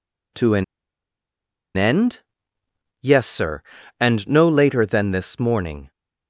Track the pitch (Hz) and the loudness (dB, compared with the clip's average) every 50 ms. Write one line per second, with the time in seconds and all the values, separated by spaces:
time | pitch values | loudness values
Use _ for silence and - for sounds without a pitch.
0 | _ _ _ _ _ _ _ - 123 113 104 101 95 _ _ _ _ _ _ _ | _ _ _ _ _ _ _ -2 0 2 2 0 -2 _ _ _ _ _ _ _
1 | _ _ _ _ _ _ _ _ _ _ _ _ _ _ _ 95 98 110 135 190 | _ _ _ _ _ _ _ _ _ _ _ _ _ _ _ 0 0 2 2 2
2 | 233 247 - - _ _ _ _ _ _ _ _ _ _ _ _ _ _ _ _ | 0 -2 -4 -6 _ _ _ _ _ _ _ _ _ _ _ _ _ _ _ _
3 | - 127 143 131 117 - - - 101 80 76 71 _ - - - - - _ _ | 0 2 2 2 2 -2 -4 -4 -6 -6 -6 -10 _ -20 -20 -20 -20 -20 _ _
4 | 120 123 117 107 98 - 143 151 165 170 156 143 143 143 139 123 110 98 - 107 | 0 0 0 -2 -2 0 2 2 4 4 4 4 2 2 2 0 0 0 0 -2
5 | 101 101 95 92 90 - - - 123 117 117 107 90 82 76 73 69 69 _ _ | 0 0 -2 -4 -4 -6 -8 -4 -2 -2 -2 -2 -4 -6 -10 -12 -16 -20 _ _
6 | _ _ _ _ _ | _ _ _ _ _